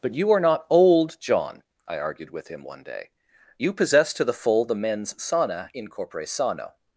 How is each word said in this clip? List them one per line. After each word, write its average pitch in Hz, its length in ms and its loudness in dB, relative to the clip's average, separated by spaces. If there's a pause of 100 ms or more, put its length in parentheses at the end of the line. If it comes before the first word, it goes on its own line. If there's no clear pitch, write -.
"But 120 140 -6
you 196 160 0
are 208 80 4
not 165 300 0
old, 165 500 6
John," 87 440 -2 (240)
I 82 100 -6
argued 76 340 -8
with 78 160 -12
him 73 160 -14
one 67 200 -16
day; 52 280 -12 (460)
"you 175 160 -2
possess 156 420 4
to 147 100 0
the 117 80 -2
full 113 320 2
the 117 100 -2
mens 104 460 -6
sana 107 520 -4
in 110 160 -12
corpore 82 380 -10
sano. 90 460 -6 (240)